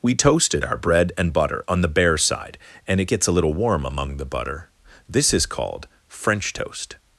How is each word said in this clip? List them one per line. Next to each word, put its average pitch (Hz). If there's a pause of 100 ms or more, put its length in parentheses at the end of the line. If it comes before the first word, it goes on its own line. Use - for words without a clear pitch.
We 123
toasted 143
our -
bread 85
and 87
butter 76
on 92
the 82
bare 82
side, - (300)
and 95
it 95
gets 107
a 90
little 80
warm 87
among 69
the 69
butter. 64 (400)
This -
is -
called - (200)
French -
toast. - (180)